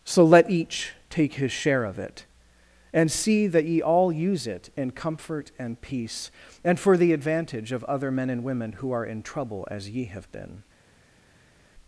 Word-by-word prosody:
So 175 -3 +6
let 170 0 +9
each 175 -1 -2 0.2
take 155 -5 0
his 135 -2 -2
share 135 -2 +1
of 100 -4 -7
it - - -12 0.7
and 160 -1 +4
see 215 +3 +3
that 165 -5 +3
ye 165 0 +1
all 175 +3 +4
use 165 -4 -2
it 90 -5 -10
in 135 -3 -4
comfort 155 +1 -8
and 120 -1 -9
peace 120 -4 -8 0.3
and 175 0 +2
for 195 -2 +6
the 175 -1 +5
advantage 155 -7 -3
of 125 -3 -5
other 140 -1 -3
men 130 0 -2
and 120 -2 -4
women 120 -4 -5
who 130 +5 -7
are 115 -2 -3
in 110 -1 -9
trouble 115 - -8
as 100 -1 -10
ye 125 +4 -6
have 105 - -15
been. - - -16
140 Hz, 180 wpm, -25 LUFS, 120-165 Hz, 0.7 s, let